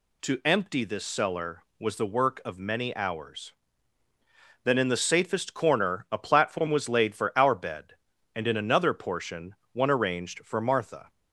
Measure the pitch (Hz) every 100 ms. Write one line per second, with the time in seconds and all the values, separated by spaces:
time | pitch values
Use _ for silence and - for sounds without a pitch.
0 | _ _ - 135 151 196 185 139 101 101
1 | - - 104 87 85 82 _ _ 110 -
2 | 107 113 131 - 120 87 98 113 123 -
3 | 98 82 73 - - _ _ _ _ _
4 | _ _ _ _ - _ 123 127 127 120
5 | - 165 175 185 - - 165 123 95 110
6 | - 107 - 147 151 - 156 147 127 120
7 | 110 - 104 131 139 104 87 76 - -
8 | _ _ _ 113 110 110 107 160 170 -
9 | - 85 - 85 87 - _ 117 135 135
10 | 98 87 90 - - 113 117 135 120 76
11 | - _ _